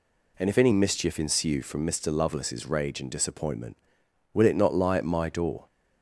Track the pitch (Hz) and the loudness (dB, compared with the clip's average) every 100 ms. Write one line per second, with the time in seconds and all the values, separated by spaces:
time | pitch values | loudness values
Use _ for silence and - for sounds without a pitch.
0 | _ _ _ _ 92 113 127 101 98 - | _ _ _ _ 2 4 6 6 2 0
1 | 82 - 76 - 80 69 - 73 82 - | -2 -2 -2 -2 0 -2 -4 -4 -4 -4
2 | 85 76 80 71 67 60 62 76 71 67 | -4 0 -2 -2 -8 -10 -4 -4 -4 -6
3 | 67 71 - - 78 60 58 - _ _ | -8 -6 -6 -4 -6 -6 -10 -16 _ _
4 | _ _ _ 98 110 78 101 78 92 92 | _ _ _ 4 4 6 2 4 2 0
5 | 82 85 82 85 82 - - _ _ _ | 0 -2 -2 -2 -4 -6 -14 _ _ _